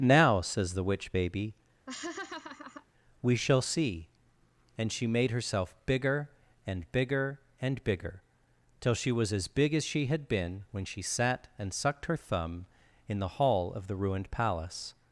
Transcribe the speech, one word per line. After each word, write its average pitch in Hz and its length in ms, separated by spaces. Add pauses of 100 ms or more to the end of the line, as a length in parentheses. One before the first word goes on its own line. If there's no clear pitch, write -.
"Now," 127 380
says 90 320
the 92 100
witch 95 300
baby, 95 440 (1700)
"we 123 160
shall 131 240
see." 101 480 (680)
And 110 120
she - 160
made 117 240
herself 110 540
bigger 135 460 (340)
and 92 260
bigger 135 520 (180)
and 127 240
bigger, 95 380 (580)
till 120 140
she 123 180
was 113 180
as 98 160
big 147 280
as 147 100
she 147 220
had 147 200
been 95 440
when 98 160
she - 160
sat - 460 (100)
and 98 120
sucked - 360
her 165 100
thumb 87 480 (440)
in 104 100
the 95 180
hall 101 380
of 95 140
the 101 80
ruined 95 340
palace. 90 640 (160)